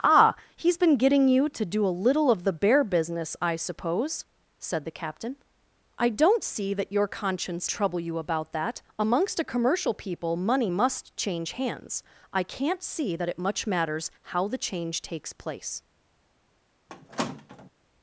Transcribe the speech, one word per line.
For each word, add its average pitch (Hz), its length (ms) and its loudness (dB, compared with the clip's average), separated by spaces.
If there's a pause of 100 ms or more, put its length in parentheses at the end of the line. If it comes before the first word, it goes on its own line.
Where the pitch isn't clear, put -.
"Ah, 277 300 8 (220)
he's 339 220 0
been 330 180 6
getting 269 320 4
you 262 220 4
to - 160 -4
do 202 200 0
a 180 140 0
little 269 320 4
of 180 120 2
the 185 100 2
bear 220 300 4
business, 170 560 -2
I 170 160 0
suppose," 180 720 -4 (320)
said 160 260 -6
the 151 140 -10
Captain. 220 380 -8 (640)
"I 240 100 2
don't 311 340 4
see 196 300 -4
that 190 180 -4
your 202 160 2
conscience 185 640 -4
trouble 180 320 -2
you 165 180 -4
about 156 360 -4
that. 160 280 -4 (160)
Amongst 240 420 2
a 311 40 0
commercial 247 500 0
people 170 420 -4
money 208 360 0
must 202 480 -2
change 170 360 -4
hands. - 520 -6 (280)
I 185 120 0
can't 330 400 -4
see 202 320 -4
that 170 120 -2
it - 100 -6
much 185 280 -2
matters 160 460 -2 (140)
how 180 200 0
the 220 120 -4
change 170 440 -6
takes - 300 -10
place." - 500 -10 (2250)